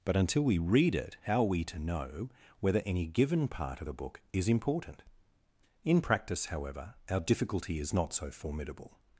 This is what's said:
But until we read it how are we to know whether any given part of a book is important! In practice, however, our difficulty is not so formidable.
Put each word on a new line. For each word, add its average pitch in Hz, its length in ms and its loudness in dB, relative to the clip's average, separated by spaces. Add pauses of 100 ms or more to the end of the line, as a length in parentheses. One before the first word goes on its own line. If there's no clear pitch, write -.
But 95 140 2
until 95 240 4
we 123 160 4
read 104 380 4
it 64 260 -6
how 110 200 0
are 110 60 4
we 87 180 2
to 85 140 -10
know 78 500 -4 (300)
whether 98 260 2
any 90 200 0
given 139 420 2
part 67 340 -6
of 71 80 -8
a 71 60 -8
book 65 280 -10 (120)
is 92 140 0
important! 117 560 -2 (800)
In 170 180 6
practice, - 460 0
however, 71 480 -8 (140)
our 92 100 2
difficulty 85 600 0
is 73 140 -4
not 87 180 0
so 69 200 -6
formidable. - 680 -10 (200)